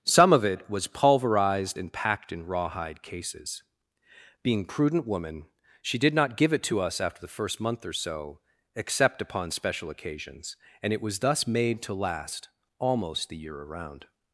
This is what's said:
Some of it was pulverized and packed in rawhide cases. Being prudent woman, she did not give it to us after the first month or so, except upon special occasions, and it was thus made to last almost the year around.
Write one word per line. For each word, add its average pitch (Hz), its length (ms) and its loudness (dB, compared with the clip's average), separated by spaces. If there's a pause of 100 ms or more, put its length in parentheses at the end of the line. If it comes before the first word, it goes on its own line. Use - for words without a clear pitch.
Some 175 300 8
of 127 100 6
it 95 260 -2
was 101 180 -2
pulverized 104 920 4
and 92 140 -8
packed - 400 -2
in 82 140 -8
rawhide 85 560 -4
cases. - 600 -10 (760)
Being 107 240 2
prudent 147 400 2
woman, 80 400 -4 (360)
she - 160 -4
did 147 160 4
not 143 240 2
give 156 160 4
it 139 100 -2
to 107 160 0
us 90 220 -2
after 87 180 -2
the 87 80 -14
first - 320 -6
month 113 260 -4
or 82 80 -8
so, 76 460 -8 (360)
except - 460 0
upon 87 300 -4
special 87 380 -6
occasions, 76 680 -12 (260)
and 107 120 0
it 101 80 -4
was 101 180 -4
thus 143 260 0
made 117 360 0
to 104 120 -8
last 87 540 -6 (300)
almost 113 500 -2
the 85 80 -10
year 78 200 -10
around. 73 500 -12 (280)